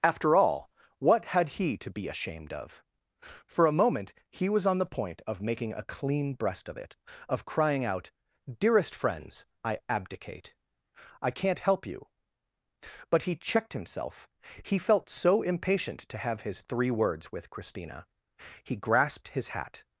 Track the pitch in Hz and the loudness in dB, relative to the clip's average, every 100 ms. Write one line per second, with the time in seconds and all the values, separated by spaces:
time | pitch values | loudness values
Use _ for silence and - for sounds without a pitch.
0 | 165 - 156 170 131 69 - _ _ _ | 2 2 4 6 6 2 -8 _ _ _
1 | 139 220 - 185 165 - 180 104 - 98 | 4 4 4 2 2 0 -2 -2 -6 -6
2 | 85 - 92 80 76 73 - - _ _ | -6 -6 -6 -8 -10 -10 -12 -18 _ _
3 | _ _ - - _ - 160 151 233 127 | _ _ -20 -20 _ 2 4 6 4 2
4 | 98 - _ - 185 208 185 185 180 - | -6 -16 _ -4 0 2 2 0 -2 -2
5 | 98 82 - 101 107 117 113 - - - | -6 -6 -8 -4 -4 -2 -4 -6 -10 -6
6 | 139 147 143 131 104 92 - 78 - - | -2 -2 -2 -2 -4 -4 -10 -12 -14 -18
7 | - - - 127 - - 156 139 117 95 | -20 -20 -4 -4 -2 2 2 2 0 -2
8 | - _ _ _ - 120 214 226 - - | -6 _ _ _ -16 0 4 4 2 0
9 | 120 82 71 - - _ 117 107 - 110 | -2 -2 -10 -14 -18 _ -4 -4 -2 -4
10 | 92 95 - - - _ _ _ _ - | -4 -12 -12 -12 -16 _ _ _ _ -20
11 | - - 131 - 190 180 - 190 101 76 | -20 -4 -4 0 0 2 2 0 -2 -10
12 | - _ _ _ _ _ _ _ - - | -12 _ _ _ _ _ _ _ -20 -18
13 | - 165 - 170 - 226 226 117 85 - | 0 0 2 -4 0 0 0 -8 -6 -6
14 | 60 - - _ - - - 196 - 208 | -6 -8 -20 _ -18 -16 -2 0 4 4
15 | - - 175 214 180 175 185 196 - 85 | 2 2 4 4 2 -2 0 0 -2 -8
16 | - 107 120 113 110 92 - 120 127 113 | -10 -6 -4 -4 -6 -8 -4 0 2 4
17 | 104 82 - 90 - - - - 82 71 | 2 0 -8 -10 -10 -12 -10 -10 -10 -12
18 | - _ _ _ - - - 110 110 117 | -16 _ _ _ -20 -20 -8 -4 4 4
19 | 143 - - 139 - - - - _ _ | 4 0 -4 -6 -4 -6 -8 -14 _ _